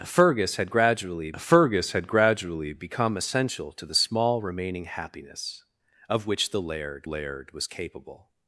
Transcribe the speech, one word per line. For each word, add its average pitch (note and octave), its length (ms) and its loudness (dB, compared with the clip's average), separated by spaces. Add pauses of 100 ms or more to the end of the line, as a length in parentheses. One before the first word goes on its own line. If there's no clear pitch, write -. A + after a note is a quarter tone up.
Fergus C3+ 500 4
had F#2+ 160 -4
gradually F#2+ 680 2
fergus C3 520 6
had F2 160 -2
gradually F#2 640 2
become G#2+ 440 -4
essential F#2 560 -4
to - 140 -14
the D#2 80 -12
small A#2 480 2
remaining F#2 420 -6
happiness - 800 -12 (440)
of G#2 180 -2
which G#2 240 -2
the G#2 100 -2
laird D2+ 480 -8
laird C#2+ 500 -8
was D2+ 140 -8
capable. D2 640 -14 (180)